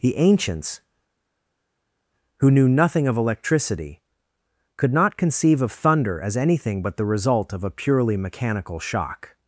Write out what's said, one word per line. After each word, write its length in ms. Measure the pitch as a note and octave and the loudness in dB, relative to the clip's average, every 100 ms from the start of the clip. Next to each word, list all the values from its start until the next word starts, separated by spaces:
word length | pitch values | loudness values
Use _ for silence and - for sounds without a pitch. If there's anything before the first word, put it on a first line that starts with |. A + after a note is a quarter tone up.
The 160 | B2 - | 0 2
ancients, 640 | F3 G3+ - E2 - - _ _ _ _ _ _ _ _ _ _ _ _ _ _ _ _ | 4 4 0 -8 -10 -14 _ _ _ _ _ _ _ _ _ _ _ _ _ _ _ _
who 140 | C#3 | 4
knew 180 | C3+ C3 | 6 6
nothing 380 | C3 E3+ E3+ C#3 | 4 2 2 0
of 100 | A#2 | 0
electricity, 880 | A#2 G#2+ - D#3 - F2 D2+ D2 _ _ _ _ _ _ _ - | -2 -4 0 0 0 -6 -8 -16 _ _ _ _ _ _ _ -4
could 160 | C3 | 0
not 240 | C#3+ G3+ - | 2 0 0
conceive 460 | E3+ - D#3+ D3+ | -2 2 2 2
of 100 | A#2+ | 0
thunder 480 | - D#3+ D#3 G#2+ E2 | 0 0 2 0 -4
as 160 | G2 G#2+ | -4 -2
anything 460 | D3 E3 A2+ G2 | 0 0 -2 -4
but 160 | F#2+ - | -4 -4
the 60 | |
result 460 | G#2 G#2+ A2 A#2 F#2+ | -2 0 0 0 -2
of 140 | F#2+ | -6
a 60 | F#2+ | -8
purely 460 | - - C3+ A#2+ G2+ | -6 0 0 0 -2
mechanical 600 | F#2+ - A#2+ G#2 - E2 | -6 -6 -6 -6 -6 -10
shock. 560 | - G#2 C#2+ - - _ | -6 -6 -6 -10 -18 _